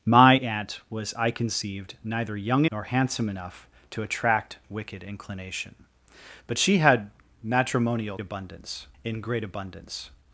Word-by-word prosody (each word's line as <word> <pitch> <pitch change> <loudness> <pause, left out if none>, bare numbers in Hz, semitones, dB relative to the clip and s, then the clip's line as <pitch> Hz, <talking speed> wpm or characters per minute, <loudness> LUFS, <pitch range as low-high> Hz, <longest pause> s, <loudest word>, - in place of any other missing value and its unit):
My 125 +3 +10
aunt 110 -6 -1
was, 110 -2 -6
I 115 0 +1
conceived, 100 -4 -4
neither 110 -1 -4
young 125 +8 +2
nor 105 -1 -6
handsome 125 -1 0
enough 90 -9 -11 0.2
to 110 - -6
attract 110 0 0
wicked 100 -2 -10
inclination; 95 -1 -9 0.7
but 120 - -4
she 195 +7 +6
had 125 - +5 0.3
matrimonial 120 -3 0
abundance 100 -2 -10 0.2
in 110 -1 -6
great 115 +1 -3
abundance. 95 -2 -10
110 Hz, 130 wpm, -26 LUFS, 100-120 Hz, 0.7 s, My